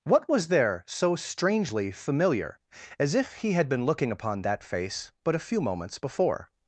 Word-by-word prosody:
What 285 Hz, +4 st, +5 dB
was 270 Hz, -, +2 dB
there 180 Hz, -, +3 dB
so 175 Hz, -1 st, +1 dB
strangely 170 Hz, -, 0 dB
familiar, 150 Hz, -, 0 dB, 0.4 s
as 140 Hz, +1 st, +2 dB
if 265 Hz, 0 st, +1 dB
he 220 Hz, -3 st, -1 dB
had 170 Hz, -6 st, +2 dB
been 130 Hz, -3 st, 0 dB
looking 145 Hz, -5 st, +1 dB
upon 105 Hz, -2 st, -4 dB
that 100 Hz, +1 st, -2 dB
face 90 Hz, +3 st, -5 dB
but 165 Hz, 0 st, +2 dB
a -, -, 0 dB
few 220 Hz, +6 st, -2 dB
moments 90 Hz, -, -4 dB
before? -, -, -1 dB
160 Hz, 180 wpm, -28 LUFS, -, 0.4 s, What